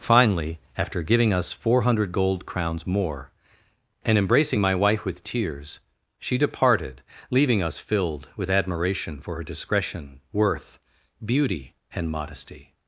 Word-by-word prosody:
Finally, 95 -10 +4 0.2
after 85 - -2
giving 115 +5 +4
us 90 -2 0
four 120 +2 +2
hundred 110 -6 +2
gold 95 0 0
crowns 85 -1 -4
more, 80 -8 -2 0.7
and 110 -1 +4
embracing 105 +7 +4
my 95 -2 +3
wife 105 +3 +2
with 90 -2 -6
tears, 75 -11 -4 0.4
she 125 - 0
departed, 125 - +2 0.3
leaving 125 -5 +4
us 80 -3 -2
filled 80 -9 -2
with 95 -3 -4
admiration 90 -4 0
for 85 +3 -7
her 80 - -6
discretion, 70 -3 -3
worth, 105 -1 -1 0.5
beauty, 110 - 0 0.2
and 85 -2 -4
modesty. 75 -1 -7
95 Hz, 135 wpm, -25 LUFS, 80-110 Hz, 0.7 s, Finally